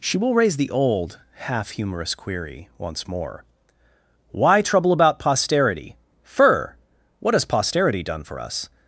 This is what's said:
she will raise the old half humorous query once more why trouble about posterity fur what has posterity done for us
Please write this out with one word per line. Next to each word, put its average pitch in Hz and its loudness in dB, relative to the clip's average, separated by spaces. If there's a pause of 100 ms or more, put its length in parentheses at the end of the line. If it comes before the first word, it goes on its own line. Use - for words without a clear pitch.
she - -2
will 240 2
raise 226 4
the 139 0
old 107 0 (160)
half 117 -4
humorous 92 -6
query 85 -10 (100)
once 82 -10
more 87 -8 (840)
why 160 4
trouble 180 2
about 160 4
posterity 131 0 (280)
fur 175 2 (460)
what 226 0
has 180 2
posterity 117 0
done 80 -6
for 67 -12
us - -10 (200)